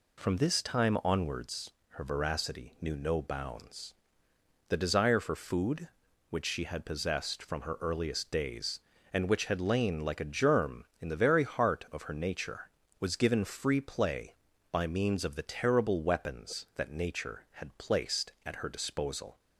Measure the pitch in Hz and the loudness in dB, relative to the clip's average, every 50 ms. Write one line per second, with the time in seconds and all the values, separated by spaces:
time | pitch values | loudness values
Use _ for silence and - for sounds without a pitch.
0 | _ _ _ - - 101 92 98 143 170 - - - - - 123 117 110 107 - | _ _ _ -4 0 0 2 4 2 2 2 0 -2 0 2 2 4 4 4 2
1 | - 92 95 95 87 73 67 62 62 - - - - - _ _ _ _ - - | 4 4 4 4 2 0 -2 -6 -8 -8 -10 -10 -10 -12 _ _ _ _ -10 -8
2 | 80 67 71 71 73 76 78 73 - - 76 - 62 - - _ 87 80 78 71 | -4 -2 0 0 0 0 0 -2 -2 -4 -8 -10 -12 -16 -12 _ -4 -4 -4 -2
3 | 69 78 82 80 69 - 73 69 69 67 58 - - - - - - - _ _ | 0 0 0 0 0 -4 -6 -6 -6 -8 -8 -12 -14 -16 -14 -14 -14 -14 _ _
4 | _ _ _ _ _ _ _ _ _ _ _ _ _ _ 92 82 92 87 92 101 | _ _ _ _ _ _ _ _ _ _ _ _ _ _ 0 0 2 4 4 4
5 | 107 120 120 107 - - 78 - - - 95 90 92 110 147 156 170 - _ _ | 6 6 4 4 2 -2 -6 -6 -4 -2 0 2 2 2 0 -4 -6 -16 _ _
6 | _ _ _ _ _ _ - 80 - - - - 82 - - 82 - - 82 76 | _ _ _ _ _ _ -6 -4 -2 -2 -4 -4 -4 -4 -6 -8 -6 -6 -6 -2
7 | - 85 78 69 - - - - - - 85 76 - 80 80 - - 82 82 80 | 0 0 0 0 -2 -4 -8 -8 -6 -6 -6 -6 -4 -6 -6 -2 -2 -2 0 0
8 | 85 76 67 - - _ - 80 73 65 60 58 - - - - _ _ _ _ | -2 -2 -2 -4 -6 _ -2 -2 -2 -2 -6 -6 -8 -8 -8 -10 _ _ _ _
9 | _ _ - 95 92 90 107 - - - 104 90 90 95 117 127 123 101 85 78 | _ _ -2 0 4 4 2 2 2 -2 0 0 2 2 2 4 2 2 0 0
10 | 76 76 76 - 80 76 73 - 131 143 151 117 78 69 62 60 - _ _ _ | -2 -2 -2 -2 -4 -4 0 4 4 6 6 6 4 0 -4 -10 -14 _ _ _
11 | - 82 80 78 110 139 160 165 139 - - - 120 107 82 - - - - 78 | -4 -4 2 4 4 6 6 4 2 0 2 2 4 4 2 0 -6 -10 -10 -10
12 | - - 76 76 82 95 90 - - - - - - - _ _ _ _ _ _ | -8 -6 -4 -2 -2 -2 -2 -2 -6 -8 -8 -12 -14 -18 _ _ _ _ _ _
13 | 98 95 - - 123 113 117 110 98 - - - - 135 139 139 135 - - - | -2 -2 2 4 4 4 6 4 2 0 -6 -2 2 2 2 2 0 -4 0 2
14 | 107 85 71 62 57 - _ _ _ _ _ _ _ _ - 85 87 82 82 95 | 2 2 2 -4 -6 -12 _ _ _ _ _ _ _ _ 0 0 2 2 0 0
15 | 101 101 101 90 - 82 71 76 - - - - - 123 123 123 110 107 98 85 | 2 2 2 0 0 -2 -4 -4 -8 -8 -6 0 2 4 6 6 6 4 2 2
16 | 78 85 87 85 - 78 64 58 53 - - - - _ _ - 69 67 73 78 | 4 2 2 2 0 -6 -8 -8 -12 -10 -10 -10 -12 _ _ -6 -6 -4 -2 -4
17 | 87 87 - - - - 55 - - _ - - - 69 _ _ - - 110 85 | -4 -2 -4 -6 -8 -6 -10 -10 -16 _ -14 -14 -14 -14 _ _ -2 0 0 0
18 | - - - - - - _ _ _ - - - - 73 - - - - _ - | 2 -2 -4 -4 -4 -6 _ _ _ -10 -8 -8 -8 -8 -6 -6 -8 -6 _ -2
19 | 73 71 67 - - 53 - _ _ _ _ | -4 -2 -4 -6 -10 -12 -16 _ _ _ _